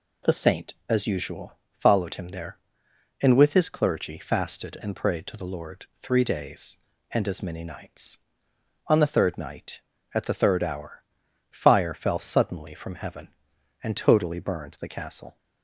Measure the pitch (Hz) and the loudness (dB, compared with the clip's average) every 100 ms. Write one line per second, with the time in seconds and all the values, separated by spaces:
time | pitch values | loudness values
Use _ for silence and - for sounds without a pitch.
0 | _ _ - - - 85 - - - 113 | _ _ 2 4 4 0 -8 -18 -2 0
1 | - 95 - 90 92 _ _ _ 113 101 | 0 -2 -4 -10 -12 _ _ _ 4 4
2 | 85 - 90 92 85 - _ _ _ _ | 0 -10 -10 -10 -12 -14 _ _ _ _
3 | _ _ 131 123 147 185 160 - 101 80 | _ _ 2 6 6 4 0 0 -2 -2
4 | - 80 - 104 90 - 87 - 104 95 | -8 -12 -4 -2 -2 -4 -6 -8 -8 -2
5 | 104 85 - - 92 92 80 - - _ | -2 -2 -8 -10 -8 -8 -10 -14 -20 _
6 | - 127 123 80 71 71 - - _ _ | 0 2 2 -2 -6 -10 -10 -10 _ _
7 | _ 117 101 92 90 82 82 73 - - | _ -2 -2 -2 -4 -6 -8 -12 -14 -4
8 | - - _ _ _ _ _ _ - 156 | -4 -4 _ _ _ _ _ _ 2 4
9 | 147 - 95 82 71 73 - - _ _ | 4 4 2 0 -10 -10 -14 -16 _ _
10 | _ - - - 107 90 87 73 73 - | _ -4 -4 2 2 2 -2 -6 -12 -20
11 | _ _ _ _ _ - 143 107 85 78 | _ _ _ _ _ 4 6 6 2 -2
12 | 107 85 - 135 113 82 78 76 - 87 | -2 -2 2 2 2 -4 -10 -12 -10 -8
13 | 90 - 82 _ _ _ _ _ 113 104 | -8 -10 -18 _ _ _ _ _ -6 0
14 | - 110 90 87 90 82 73 - 87 - | 4 4 4 -4 -6 -6 -8 -12 -12 -10
15 | 78 - - _ _ _ | -10 -10 -14 _ _ _